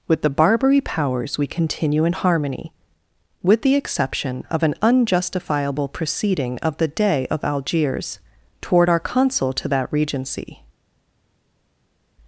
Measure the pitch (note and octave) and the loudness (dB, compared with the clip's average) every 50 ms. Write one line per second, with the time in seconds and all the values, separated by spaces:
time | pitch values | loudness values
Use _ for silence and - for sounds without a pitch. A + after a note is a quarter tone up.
0 | _ - E3 - - D3+ C#3 - D#3 F#3 A3 A#3 C4+ C4+ C#4 C#4 C4 - - - | _ 0 -2 0 0 -2 2 2 2 4 4 4 4 4 4 2 0 -2 -4 -2
1 | D3 C3+ B2+ B2 A#2+ B2 - - C#3+ C#3 - - E3 D#3 - - E3 D3 D3 D3+ | -2 -2 -2 -2 -4 -4 -2 -4 -4 -2 0 -2 -2 -2 0 -2 0 0 2 2
2 | D#3+ E3+ E3+ - - F3+ F3 D#3 D3 C#3 C3 - - - _ _ _ _ _ _ | 2 0 0 0 0 0 2 2 0 -2 -4 -6 -10 -12 _ _ _ _ _ _
3 | _ _ _ _ _ _ _ _ - F3 G#3+ A3+ - C4+ C4+ C#4+ C#4 - - - | _ _ _ _ _ _ _ _ 4 4 4 4 4 2 2 2 0 -4 -2 -2
4 | C#3 C#3 - - - C3+ B2+ B2+ - - - D#3 E3 D3+ - - - A3+ B3+ B3+ | -2 -2 -2 -6 -4 -4 -6 -6 -6 -4 -2 0 2 0 0 2 2 4 4 4
5 | A#3+ - F#3 F3+ F3+ - - - - - D3+ D3 C#3+ C#3+ C#3 C#3+ C#3+ C3+ - - | 4 4 2 0 0 -2 -6 -6 -4 -2 -2 -2 0 -2 -2 -2 -4 -4 -4 -6
6 | D#3 - - - - G3+ F#3+ D3 C3 B2 B2+ - - D#3+ D3 - E3 D3+ D#3 - | -6 -4 -4 -2 0 0 0 0 0 -4 -4 -2 -2 -4 0 0 -2 -2 0 0
7 | G#3 G#3 E3 C3 C3 - - C#3+ - D3 D3 C#3 C3+ - - E3 D3+ C3+ B2+ - | 2 2 2 0 0 -2 -4 -2 -2 -2 -2 -2 -4 -2 0 0 0 0 0 -4
8 | - - - - _ _ _ _ _ _ _ _ - - F#3 F3 F3 F3 E3+ E3 | -6 -8 -14 -16 _ _ _ _ _ _ _ _ -4 2 4 4 6 4 2 0
9 | - - - B3+ C4+ C4 - - C#3+ C3 C3 - - C#3+ C#3 C3+ B2+ - - D3+ | 0 -2 0 2 2 2 2 0 -2 -2 -2 -4 -4 -2 0 0 0 0 0 -2
10 | D3+ D3 - C3 C3 - - - - - - - - - _ _ _ _ _ _ | 0 0 -2 -6 -6 -6 -8 -8 -10 -10 -14 -18 -20 -20 _ _ _ _ _ _
11 | _ _ _ _ _ _ _ _ _ _ _ _ _ _ _ _ _ _ _ _ | _ _ _ _ _ _ _ _ _ _ _ _ _ _ _ _ _ _ _ _
12 | _ _ _ _ - | _ _ _ _ -20